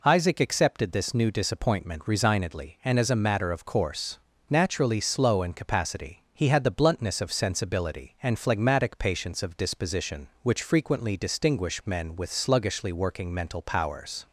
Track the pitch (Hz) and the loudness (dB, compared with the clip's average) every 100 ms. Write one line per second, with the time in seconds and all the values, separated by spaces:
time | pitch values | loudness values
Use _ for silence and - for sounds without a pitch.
0 | 143 175 175 - 135 - 156 - 104 101 | 6 4 4 0 0 4 2 2 -2 0
1 | - 117 113 104 95 - - 98 87 78 | 0 2 2 2 -2 0 0 0 -2 -8
2 | - 107 110 104 85 - 69 - 131 123 | -2 2 4 2 0 -6 -12 -8 0 0
3 | 117 120 107 101 90 85 - 113 78 - | 2 2 2 2 0 -4 -2 0 0 -4
4 | - - _ _ _ 151 190 - 131 110 | -8 -10 _ _ _ 2 2 2 0 0
5 | - - 127 101 87 - - 101 85 - | -2 2 4 4 0 -6 -2 0 0 -6
6 | 78 - _ - 147 147 123 95 151 165 | -12 -16 _ 0 2 4 2 4 2 4
7 | 107 - 87 - 98 92 95 95 82 71 | -2 -2 -4 -2 -2 -2 -2 -2 -2 -6
8 | 67 _ 131 113 - 104 120 135 127 - | -14 _ -2 0 0 2 2 2 0 -2
9 | 98 87 - - 92 - 92 - 92 90 | -2 -2 -6 -6 -8 -4 -4 -2 -4 -2
10 | - 73 71 _ 123 110 - 165 - 147 | -4 -10 -12 _ -2 -2 2 0 2 -2
11 | 117 95 95 - 156 123 87 - - 90 | -2 -2 -4 0 0 2 -2 -4 -4 -4
12 | 80 85 87 - - 131 101 - 101 85 | -4 -6 -6 -4 2 2 2 -4 -6 -2
13 | 92 - 87 90 82 87 - 92 78 69 | -2 -2 -6 -4 -4 -8 -4 -2 -2 -6
14 | - - - | -12 -14 -12